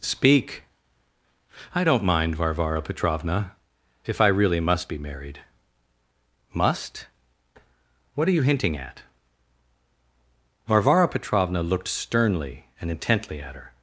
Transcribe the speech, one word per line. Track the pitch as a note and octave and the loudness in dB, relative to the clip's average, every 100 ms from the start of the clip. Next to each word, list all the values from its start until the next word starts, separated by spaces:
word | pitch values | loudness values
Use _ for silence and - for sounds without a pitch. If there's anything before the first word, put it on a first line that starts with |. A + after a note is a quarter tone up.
Speak!" | - - C3 C#3+ - - _ _ _ _ _ _ _ _ _ - - | -8 2 4 4 0 -16 _ _ _ _ _ _ _ _ _ -20 -8
"I | F3 | -2
don't | E3+ B2+ | 2 4
mind, | F#2+ E2+ E2 | 4 2 2
Varvara | D#2+ E2 D#2 D#2+ D#2+ | 0 -2 0 -2 -2
Petrovna, | - F2 E2+ D#2 E2+ F#2 G2 _ _ _ _ _ | -4 -2 -2 -2 -2 -2 -4 _ _ _ _ _
if | - G#2+ | -10 2
I | G#2 | 4
really | G2 G2+ E2+ | 4 2 2
must | E2 F2 - | 0 0 -2
be | D2+ | -8
married," | D2 C#2+ C#2+ C#2+ - _ _ _ _ _ _ _ _ _ _ | -8 -10 -12 -14 -20 _ _ _ _ _ _ _ _ _ _
"Must? | E2+ G2 F3 - - - _ _ _ _ - _ _ _ _ _ | 0 0 0 -10 -16 -20 _ _ _ _ -20 _ _ _ _ _
What | - E3+ | -4 0
are | F3 | 2
you | |
hinting | C3+ C#3+ F#2 D2 | 2 2 0 -4
at?" | C2 - - _ _ _ _ _ _ _ _ _ _ _ _ _ _ _ - | -8 -16 -20 _ _ _ _ _ _ _ _ _ _ _ _ _ _ _ 2
Varvara | A2 A2 F3 F3 | 4 4 4 2
Petrovna | A#2 - G#2 F#2 F2+ | -2 -2 0 0 0
looked | E2+ F2+ - | 0 -2 -2
sternly | - - A#2 A2+ F2+ C#2+ B1 _ _ | -10 -2 0 2 0 -4 -10 _ _
and | E2+ | -6
intently | E2 - A2 - D2+ | -6 -2 -2 -2 -12
at | C#2 | -10
her. | C2 - _ | -14 -18 _